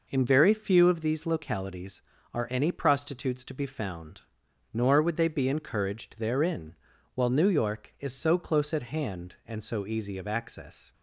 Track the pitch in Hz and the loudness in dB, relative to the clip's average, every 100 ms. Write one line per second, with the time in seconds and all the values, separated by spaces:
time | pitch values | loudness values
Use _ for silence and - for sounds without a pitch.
0 | _ 135 127 135 175 214 - 180 175 170 | _ -2 4 6 6 4 4 6 6 4
1 | 156 156 165 160 - 101 95 90 95 - | -2 -2 -2 -4 -2 -4 -2 -6 -10 -12
2 | _ _ _ 120 120 127 156 - 165 139 | _ _ _ -6 -2 0 0 2 2 2
3 | - 131 135 127 - 127 135 - 101 85 | -2 -4 -4 -4 -8 -6 -6 -4 -6 -6
4 | 80 85 _ _ _ _ _ 113 127 143 | -12 -18 _ _ _ _ _ 0 4 4
5 | 160 160 165 151 131 151 - 110 98 107 | 2 0 0 2 0 -2 -2 -2 -2 -4
6 | - - 110 127 170 127 78 - _ _ | -12 -6 -2 0 0 -2 -8 -16 _ _
7 | _ - 123 131 196 165 107 107 - _ | _ -2 2 4 4 4 0 -2 -10 _
8 | 139 - 160 175 - 151 147 151 120 156 | -8 -2 2 2 2 0 2 -4 -4 -4
9 | 123 90 87 - - 107 - 110 101 113 | -4 -6 -10 -14 -10 -8 -4 -4 -2 -4
10 | 101 95 92 110 - - 71 - - _ | -4 -6 -4 -4 -4 -14 -12 -14 -14 _